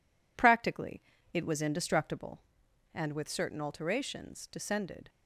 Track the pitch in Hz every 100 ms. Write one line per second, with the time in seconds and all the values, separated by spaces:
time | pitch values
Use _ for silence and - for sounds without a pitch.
0 | _ _ _ - 240 233 - - - -
1 | _ _ _ 175 165 151 151 151 - 165
2 | - 151 - - _ _ _ _ _ -
3 | 151 147 143 - 170 135 147 - 160 233
4 | 277 - - - - 165 - 208 190 -
5 | - _